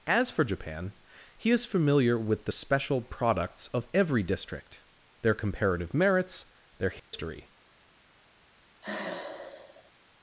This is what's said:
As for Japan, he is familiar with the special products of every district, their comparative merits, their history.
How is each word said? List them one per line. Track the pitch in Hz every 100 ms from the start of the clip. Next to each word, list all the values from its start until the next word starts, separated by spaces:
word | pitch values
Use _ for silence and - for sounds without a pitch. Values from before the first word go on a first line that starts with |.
| -
As | 202 254
for | -
Japan, | 127 92 - 78 92 - - - - -
he | 226
is | 233
familiar | - 185 147 143 120 120
with | 107 107
the | -
special | - - 139 - 135
products | 117 - 117 92 87 - -
of | 123 -
every | - 95 123
district, | 90 92 - 71 - - - _ _ _
their | 113
comparative | 107 104 - 101 87 85
merits, | 143 196 185 185 - - _ _ _
their | 92
history. | - _ - 82 76 - _ _ _ _ _ _ _ _ _ _ _ _ _ - - - - - - - - - - - _ _ _